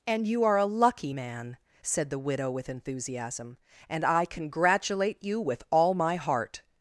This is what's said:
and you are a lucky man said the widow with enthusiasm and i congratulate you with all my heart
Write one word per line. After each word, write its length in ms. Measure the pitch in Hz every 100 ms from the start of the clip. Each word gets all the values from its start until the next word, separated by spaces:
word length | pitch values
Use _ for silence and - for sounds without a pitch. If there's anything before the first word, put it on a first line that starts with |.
| -
and 180 | 220
you 180 | 214 233
are 140 | 220 202
a 80 |
lucky 480 | 202 214 233 - 143
man 460 | 135 123 120 120 123 _ _
said 280 | - - 143
the 80 | 139
widow 320 | 135 135 135
with 180 | 131 127
enthusiasm 880 | 127 - 131 123 123 117 - 120 127 _ - -
and 160 | 160
i 200 | 147 165
congratulate 1000 | 175 - 156 160 180 196 - 196 196 -
you 180 | 202 220
with 220 | 170 123 -
all 240 | 160 170
my 220 | 185 165 175
heart 460 | 156 127 110 - _ _